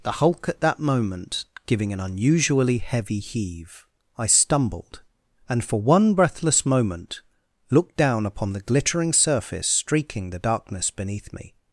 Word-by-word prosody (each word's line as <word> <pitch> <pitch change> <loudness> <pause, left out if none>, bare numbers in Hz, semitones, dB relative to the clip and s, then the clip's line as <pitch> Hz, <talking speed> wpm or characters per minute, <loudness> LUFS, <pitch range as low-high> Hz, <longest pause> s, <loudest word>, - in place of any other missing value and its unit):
The - - -3
hulk 165 +3 0
at 175 - -5
that 160 -1 +1
moment 115 -11 -3 0.2
giving 105 -4 -2
an 95 - -8
unusually 125 - +1
heavy 105 0 -5
heave, 95 -6 -9 0.3
I - - -5
stumbled, 120 - +3 0.5
and 120 -2 -2
for 110 0 -3
one 190 - +5
breathless 165 -5 +3
moment 110 -11 -2 0.5
looked 155 +7 +1
down 130 -9 +1
upon 100 0 -6
the 100 - -8
glittering 160 - 0
surface 145 -6 +2
streaking 135 -11 -1
the 90 0 -11
darkness 100 -4 -2
beneath 100 +3 -10
me. - - -17
120 Hz, 145 wpm, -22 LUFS, 100-150 Hz, 0.5 s, one